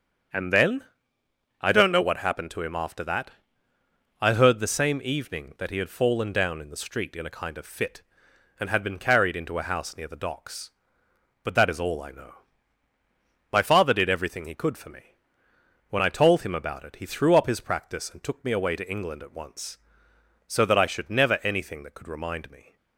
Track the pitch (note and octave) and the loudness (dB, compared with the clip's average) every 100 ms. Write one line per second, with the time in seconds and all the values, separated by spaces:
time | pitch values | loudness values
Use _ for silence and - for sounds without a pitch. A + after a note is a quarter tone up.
0 | _ _ _ F#2+ F#2 G2 D#3 C4 - _ | _ _ _ -8 2 4 4 2 -10 _
1 | _ _ _ _ _ _ F#2 G2+ G2+ F3+ | _ _ _ _ _ _ 2 4 4 4
2 | F2+ E2+ F#2+ - E2+ - E2 E2+ D#2+ - | 2 0 -2 -4 -8 -8 -6 -4 -6 -6
3 | E2 F#2 - _ _ _ _ _ _ _ | -6 -6 -6 _ _ _ _ _ _ _
4 | _ _ G#2+ A2 B2+ A2 G#2+ - D3 C#3+ | _ _ 0 6 6 6 -2 0 0 0
5 | B2+ D3 B2 E2 C#2 - F#2 F#2+ F#2 - | -4 -6 -6 -10 -10 -10 -6 -4 -6 0
6 | B2 A#2 G#2+ G2 F2+ D#2+ D2 D2 - - | 0 2 -2 0 0 -2 -10 -12 -8 -8
7 | D#2+ E2 D#2+ - E2 D#2+ - - - - | -8 -8 -10 -8 -10 -10 -16 -6 -6 -6
8 | _ _ _ _ _ _ G2 G#2 G2+ F#2 | _ _ _ _ _ _ -2 -2 -2 -4
9 | - B2 F#2+ E2+ E2 E2+ D#2 F2+ - - | 2 4 4 -2 -6 -6 -4 -6 -6 -12
10 | D#2 D#2+ F2+ C#2+ - - - _ _ _ | -12 -8 -8 -8 -14 -16 -16 _ _ _
11 | _ _ _ _ - G2+ G2+ D#2+ F2 D#2 | _ _ _ _ -2 2 2 2 -4 -4
12 | C#2+ C2 B1 - _ _ _ _ _ _ | -10 -16 -20 -20 _ _ _ _ _ _
13 | _ _ _ _ _ G#2 - E3 D3+ G#2 | _ _ _ _ _ 2 6 6 6 4
14 | F#2 F#2 F2+ F#2 D#2+ E2 D#3+ A#2+ D2 C#2 | 2 0 -2 -6 -12 -4 -4 -4 -18 -20
15 | _ _ _ _ _ _ _ _ _ G2+ | _ _ _ _ _ _ _ _ _ 0
16 | F#2 - D#3+ F3 - E2+ D2+ C#2 - - | 0 4 6 6 0 -4 -4 -10 -14 -14
17 | F#2+ - D3 E3+ C3+ A2 - F2 _ D#2+ | -12 0 6 6 4 -4 -2 -4 _ -10
18 | - - - - B2+ G#2+ F#2 E2 F2+ G2+ | -10 -10 -10 -8 -2 0 0 -4 -6 -6
19 | F2 D2 C#2+ D#2+ D2 - - - _ _ | -8 -10 -14 -14 -14 -12 -14 -14 _ _
20 | _ _ _ _ _ - G#2+ G2+ F#2 - | _ _ _ _ _ 0 4 6 4 0
21 | - A2+ C3+ G#2 G2+ G2 - D#2 D2 - | -4 0 2 2 0 -4 -6 -14 -14 -18
22 | E2 D2+ E2+ E2 D2 C2+ _ _ _ | -12 -8 -6 -8 -10 -20 _ _ _